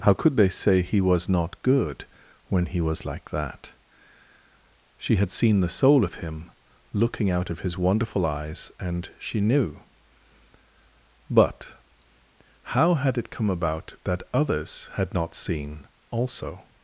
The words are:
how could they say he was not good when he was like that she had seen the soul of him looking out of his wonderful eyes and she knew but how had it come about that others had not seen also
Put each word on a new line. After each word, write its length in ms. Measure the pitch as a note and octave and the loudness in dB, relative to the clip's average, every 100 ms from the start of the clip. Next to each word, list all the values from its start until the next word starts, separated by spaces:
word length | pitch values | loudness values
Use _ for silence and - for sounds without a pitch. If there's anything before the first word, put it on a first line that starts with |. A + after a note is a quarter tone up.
how 120 | - | 4
could 260 | G2 D#3 C3 | 4 2 4
they 120 | F#2+ | 2
say 320 | - - F#2+ | 4 2 2
he 200 | F2+ G#2 | 2 2
was 260 | F#2 F2+ - | 4 2 2
not 340 | F#2 E2+ - | 0 0 -2
good 440 | B2 C3+ E2 C2+ - - - _ _ | 0 2 0 -6 -16 -20 -20 _ _
when 200 | F#2 F2 | 0 0
he 120 | F2+ | 0
was 260 | D#2+ D#2+ | -2 -2
like 260 | - D2 - | -6 -10 -6
that 420 | D#2 C#2+ - - _ _ _ _ _ _ _ _ _ _ _ _ _ | -6 -6 -8 -16 _ _ _ _ _ _ _ _ _ _ _ _ _
she 200 | - G2+ | 0 2
had 140 | G2 | 2
seen 280 | - A2+ G#2 | 2 4 4
the 100 | F2+ | 2
soul 340 | - C3 D3 | 2 4 4
of 100 | F#2 | 2
him 360 | - E2 D#2 D#2 _ _ _ _ | -2 -8 -8 -12 _ _ _ _
looking 360 | G#2 F2+ - G2+ | 0 0 0 0
out 200 | F2+ F2+ | 0 -2
of 100 | E2 | -4
his 180 | F#2 F2 | -6 0
wonderful 480 | F2+ G#2+ A2 G#2 | 0 2 0 -2
eyes 460 | E2 D2 D2+ E2+ - - | -2 -2 -6 -8 -10 -8
and 300 | F2+ F2 F2 - | -4 -4 -6 -12
she 220 | - A2 | -6 -2
knew 400 | G#2 C#3 F2+ - - _ _ _ _ _ _ _ _ _ _ _ _ _ _ | 2 2 0 -6 -20 _ _ _ _ _ _ _ _ _ _ _ _ _ _
but 460 | A#2 E2+ - - - _ _ _ _ _ _ _ _ | 4 4 0 -16 -18 _ _ _ _ _ _ _ _
how 320 | - B2 E3 | -4 2 2
had 220 | D#3+ C#3 A#2+ | 2 2 -2
it 120 | - | -6
come 200 | - G#2+ | -2 0
about 460 | F2+ E2+ D#2+ - - | 0 0 -2 -8 -8
that 180 | - F2+ - | -4 -4 -2
others 560 | B2+ D3 D#2 D#2 - - | -2 0 0 -2 -4 -6
had 200 | - F#2 | -4 -2
not 220 | F2+ E2 | -2 -2
seen 520 | - - D#2+ D2 D2+ C#2+ _ _ | -4 -4 -4 -4 -10 -16 _ _
also 520 | A#2 B2+ - D2+ F#2 - _ | -4 -4 -4 -8 -10 -20 _